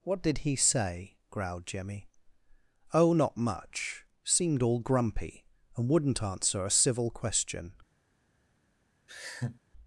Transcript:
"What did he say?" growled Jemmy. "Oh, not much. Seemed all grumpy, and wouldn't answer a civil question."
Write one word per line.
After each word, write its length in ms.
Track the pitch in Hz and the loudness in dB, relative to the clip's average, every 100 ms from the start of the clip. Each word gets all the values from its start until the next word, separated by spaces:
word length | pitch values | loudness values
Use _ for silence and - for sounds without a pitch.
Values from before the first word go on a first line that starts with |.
"What 200 | 175 190 | -2 0
did 160 | 165 139 | 0 0
he 160 | 151 | 0
say?" 600 | 135 - 139 98 87 98 _ _ | 2 2 2 -2 -6 -14 _ _
growled 360 | 104 92 90 | -8 -6 -8
Jemmy. 420 | 90 98 92 101 - _ - _ _ - _ _ - | -8 -8 -8 -10 -14 _ -20 _ _ -20 _ _ -2
"Oh, 200 | 156 170 | 4 6
not 240 | 170 135 - | 6 2 0
much. 680 | 117 90 - - - - _ _ | -2 -2 -8 -8 -8 -10 _ _
Seemed 400 | - - 175 143 | 0 2 2 2
all 160 | 120 120 | 2 2
grumpy, 680 | 113 131 117 - - - _ _ _ | 2 2 2 -2 -4 -10 _ _ _
and 140 | - 120 | -4 2
wouldn't 340 | 165 143 117 | 2 2 0
answer 420 | 104 92 - 104 | -2 -2 -2 0
a 60 | 95 | 0
civil 380 | - 139 120 117 | 4 4 2 -4
question." 680 | - 113 - - 87 87 - - _ _ _ _ _ _ _ _ _ _ _ _ - - - 123 - _ - | -4 -2 -2 -2 -8 -10 -16 -20 _ _ _ _ _ _ _ _ _ _ _ _ -16 -14 -8 -8 -8 _ -20